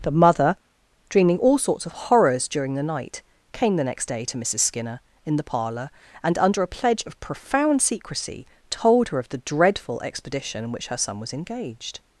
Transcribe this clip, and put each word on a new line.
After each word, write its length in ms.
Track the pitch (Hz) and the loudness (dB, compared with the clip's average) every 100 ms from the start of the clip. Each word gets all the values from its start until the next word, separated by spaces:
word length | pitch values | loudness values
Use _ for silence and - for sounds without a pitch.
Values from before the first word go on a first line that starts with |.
The 80 | 165 | 2
mother, 440 | 151 170 170 147 190 _ _ _ _ _ | 6 6 6 2 0 _ _ _ _ _
dreaming 280 | 202 180 175 | 4 4 4
all 220 | 254 277 | 4 4
sorts 260 | - 160 | 0 -2
of 60 | 170 | -6
horrors 560 | - - 240 156 127 - | -12 2 6 6 2 -2
during 260 | 147 135 | -4 -2
the 100 | 135 | -2
night, 380 | 151 151 - - _ _ _ | -4 -4 -8 -14 _ _ _
came 220 | - 226 | -2 2
the 80 | 180 | 2
next 240 | 127 - - | 0 -4 -6
day 180 | 120 | -6
to 120 | 120 123 | -6 -6
Missus 240 | 117 107 | -6 -2
Skinner, 380 | - 117 113 120 _ _ | -2 -2 -8 -10 _ _
in 100 | - | -2
the 80 | 151 | -2
parlour, 480 | - 123 113 117 135 _ - - | 0 -4 -4 -6 -10 _ -20 -4
and, 160 | 165 170 | -2 2
under 240 | 185 202 | 2 2
a 100 | 180 | -4
pledge 320 | - 247 226 | 0 0 0
of 140 | - - | -4 -12
profound 640 | - 147 - 269 302 277 | -12 -12 -2 0 2 2
secrecy, 640 | - 226 - - - - - _ _ | 0 -4 -8 -8 -8 -12 -16 _ _
told 380 | - 226 240 233 | 2 4 4 4
her 100 | 139 | -2
of 100 | - | -4
the 80 | 131 | -10
dreadful 640 | - 147 180 202 - 120 | -4 4 4 2 -8 -8
expedition 640 | - - - 139 - 107 | -8 -10 -8 -8 -8 -8
in 80 | 117 | -8
which 160 | 120 - | -8 -8
her 100 | 123 | -4
son 220 | - 104 | -4 -6
was 140 | 110 | -8
engaged. 680 | 131 170 240 175 113 - - _ _ | -10 -8 -8 -10 -10 -14 -14 _ _